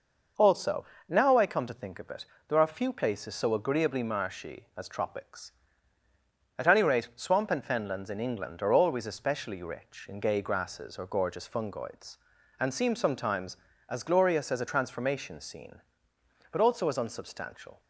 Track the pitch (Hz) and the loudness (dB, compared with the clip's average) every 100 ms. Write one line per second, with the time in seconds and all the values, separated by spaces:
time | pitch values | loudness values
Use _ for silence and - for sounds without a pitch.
0 | _ _ _ - 107 175 - 90 - - | _ _ _ 6 6 6 0 -4 -8 -20
1 | - 196 277 254 202 165 117 117 98 90 | 0 4 6 6 4 0 -4 -8 -10 -10
2 | 87 - - _ _ 156 156 - 254 254 | -12 -12 -14 _ _ 4 4 2 -4 0
3 | 123 101 - - 120 110 107 147 160 131 | 0 0 -6 -2 0 2 2 2 2 0
4 | 113 104 92 - 80 67 _ - 92 - | -2 -2 -4 -6 -12 -12 _ -12 -10 -4
5 | 98 - _ - - _ _ _ _ _ | -4 -4 _ -20 -20 _ _ _ _ _
6 | _ _ _ _ _ - 135 208 175 123 | _ _ _ _ _ 0 4 6 6 2
7 | 113 - - 185 214 160 - 123 101 95 | 0 -12 2 2 4 -4 0 -2 -2 -6
8 | 98 101 123 110 73 85 101 131 175 127 | -6 -4 -4 -4 -6 -2 4 6 4 0
9 | 107 - 135 147 - 95 85 - _ - | -6 -4 -4 -4 -6 -8 -8 -10 _ -20
10 | - 101 107 104 98 98 90 - 60 - | -14 -4 0 0 0 -2 -4 -10 -12 -10
11 | 92 104 90 87 - 117 110 80 62 - | -4 0 0 -4 -6 -6 -4 -8 -10 -12
12 | - - _ _ _ _ 131 - 247 220 | -20 -20 _ _ _ _ -4 0 -2 0
13 | 170 127 113 98 92 - _ _ - 120 | 0 0 -2 -2 -4 -14 _ _ -10 -8
14 | 160 180 185 160 135 123 - 143 127 - | 2 4 4 2 -2 -4 0 -2 -2 -4
15 | 127 139 - 78 - 80 - - _ _ | -4 -4 -8 -12 -14 -16 -18 -20 _ _
16 | _ _ _ _ _ 185 226 240 170 131 | _ _ _ _ _ 4 4 4 0 0
17 | 117 - - - - - - - | -4 -6 -12 -10 -12 -12 -20 -20